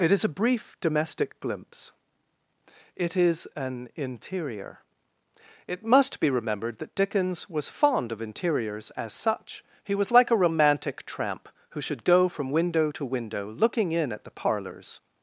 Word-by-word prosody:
It 165 0 +4
is 200 0 +5
a 190 -4 -1
brief 235 +1 0
domestic 160 - -1
glimpse; 480 0 -7 1.0
it 175 -1 -2
is 175 -3 +3
an 130 -3 -5
interior. 135 - -6 0.9
It 180 +4 -6
must 265 +4 +5
be 150 - +3
remembered 115 -2 -2
that - - -9
Dickens 195 -3 0
was 155 -6 -3
fond 265 - +2
of 115 - -5
interiors 110 - -3
as 110 - -5
such; 220 0 -2 0.2
he 200 - -2
was 200 0 0
like 245 0 +7
a 225 -4 +5
romantic 155 -4 +3
tramp - - -5 0.3
who - - -5
should - - -4
go 180 +1 +6
from 145 -6 -5
window 160 +1 +2
to 150 -1 -5
window 115 -5 -4
looking 220 - +1
in 160 -8 0
at 105 - -8
the - - -15
parlours. - - -4
165 Hz, 160 wpm, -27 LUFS, 130-195 Hz, 1.0 s, like